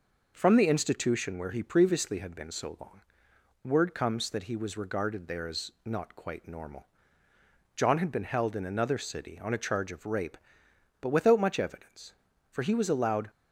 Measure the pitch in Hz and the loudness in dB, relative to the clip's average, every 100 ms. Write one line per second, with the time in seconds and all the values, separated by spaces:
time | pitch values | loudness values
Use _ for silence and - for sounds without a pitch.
0 | _ _ _ - 180 233 175 151 - 143 | _ _ _ 2 6 8 6 4 2 0
1 | 123 117 - 90 92 117 107 170 185 170 | 0 0 -2 -6 -6 -6 0 6 6 4
2 | - 95 90 82 78 - 76 - - 95 | -2 -6 -6 -12 -12 -8 -10 -10 -16 -20
3 | _ _ _ _ _ _ 127 147 175 - | _ _ _ _ _ _ 0 2 2 2
4 | 123 113 - 110 90 113 110 104 98 101 | 0 0 -4 -6 -6 -6 -4 -6 -6 -2
5 | 107 107 85 85 82 80 - _ 110 110 | -2 -4 -8 -6 -6 -8 -10 _ -6 -6
6 | 85 - - 82 - 82 76 71 - _ | -8 -12 -12 -10 -12 -12 -12 -14 -18 _
7 | _ _ _ _ _ _ _ - 117 151 | _ _ _ _ _ _ _ 0 2 2
8 | 156 - 101 123 117 107 92 101 120 135 | 0 -4 -4 -2 -2 -2 -4 0 0 -2
9 | - 80 - 82 98 117 - 101 95 87 | -4 -10 -12 -10 -6 -4 -2 -2 -2 -8
10 | 107 107 82 - _ _ _ _ _ _ | -4 -4 -4 -10 _ _ _ _ _ _
11 | 127 151 226 226 196 - 95 - - - | 0 4 6 6 4 0 -4 -6 -20 -20
12 | - _ _ _ _ - 135 233 185 139 | -20 _ _ _ _ -4 0 0 2 2
13 | 113 107 110 _ _ | 2 0 -2 _ _